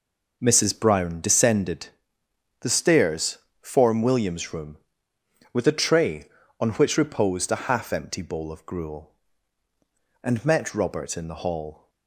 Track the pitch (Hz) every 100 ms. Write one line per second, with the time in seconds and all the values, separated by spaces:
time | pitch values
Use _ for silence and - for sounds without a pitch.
0 | _ _ _ _ 120 113 104 - 110 98
1 | 87 85 98 - 123 107 90 82 - _
2 | _ _ _ _ _ _ 127 - - 160
3 | 90 80 - - _ _ - 143 120 113
4 | 117 127 98 85 - 82 76 76 _ _
5 | _ _ _ _ _ 123 120 151 - 160
6 | 131 76 - _ _ _ 113 104 143 -
7 | 151 - 104 92 - - - 120 - 85
8 | 69 - 87 82 78 80 - 90 78 76
9 | 78 _ _ _ _ _ _ _ _ _
10 | _ _ 131 117 143 156 110 107 90 82
11 | 69 - 82 80 90 82 78 76 _ _